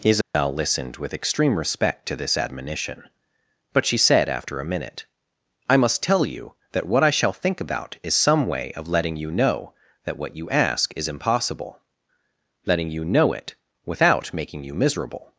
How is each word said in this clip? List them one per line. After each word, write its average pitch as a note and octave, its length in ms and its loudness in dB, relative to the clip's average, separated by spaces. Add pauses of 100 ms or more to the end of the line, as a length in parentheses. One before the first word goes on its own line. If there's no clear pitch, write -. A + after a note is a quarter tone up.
Isabel G2+ 480 2
listened C#2 460 -2
with C#2+ 160 -6
extreme A#2+ 460 0
respect - 480 -2
to D2+ 80 -4
this C2+ 200 -2
admonition, D2+ 680 -6 (680)
but C3 140 2
she - 120 0
said A2 320 4
after C2+ 300 -6
a D2+ 120 -4
minute: D2+ 340 -6 (640)
"I C3+ 80 8
must B2 240 2
tell F#3 240 2
you - 280 -10 (180)
that - 140 -2
what A#2+ 180 2
I D3+ 60 4
shall A2 240 0
think - 260 -2
about - 420 -6
is - 140 -2
some D3+ 320 4
way C2 300 -4
of D#2+ 100 -8
letting E2 300 0
you D#2 120 -4
know F#2 440 0 (320)
that D#2 120 -4
what D2 200 -6
you D#2+ 120 -8
ask G#2 460 0
is D2+ 140 -4
impossible D#2+ 720 -2 (800)
letting E2+ 260 2
you D#2+ 140 -4
know G#2 300 4
it - 220 -10 (280)
without G#2 480 0
making D2+ 320 -6
you C#2 100 -8
miserable." E2 540 -2 (100)